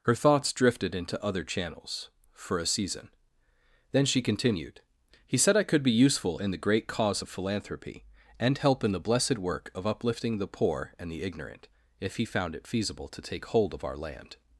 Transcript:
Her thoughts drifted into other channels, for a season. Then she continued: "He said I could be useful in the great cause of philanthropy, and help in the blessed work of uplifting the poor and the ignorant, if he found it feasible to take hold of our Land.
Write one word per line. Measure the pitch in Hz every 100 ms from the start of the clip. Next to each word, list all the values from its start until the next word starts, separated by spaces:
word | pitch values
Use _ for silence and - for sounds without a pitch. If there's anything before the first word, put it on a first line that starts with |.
Her | -
thoughts | 117 147 143 -
drifted | - 127 - 95
into | 92 87 -
other | 104 92
channels, | 80 - 85 82 - - - _ _
for | - - 90
a | 82
season. | - 92 - - _ _ _ _ _ _ _ _
Then | 135
she | 135 131
continued: | 120 107 127 95 69 - _ _ _ _ _
"He | 131
said | - 208
I |
could | - 151
be | 131 113
useful | 139 - 92 82
in | 101
the | 87
great | 101 113 -
cause | - 107 98
of | 90
philanthropy, | - 92 101 - 73 - - - - - -
and | 123 139
help | 139 131
in | 110
the | 95
blessed | 101 123 - 117
work | 90 82 -
of | - 101
uplifting | 104 120 113 120 107
the | 95
poor | - 104 71 - -
and | 85
the | 82
ignorant, | 92 78 64 - - _ _ _
if | 98 -
he | 113
found | 107 87
it | 80 -
feasible | 120 98 - 71
to | -
take | - 90 -
hold | 117 98
of | 73
our | 67 67
Land. | 78 62 - - _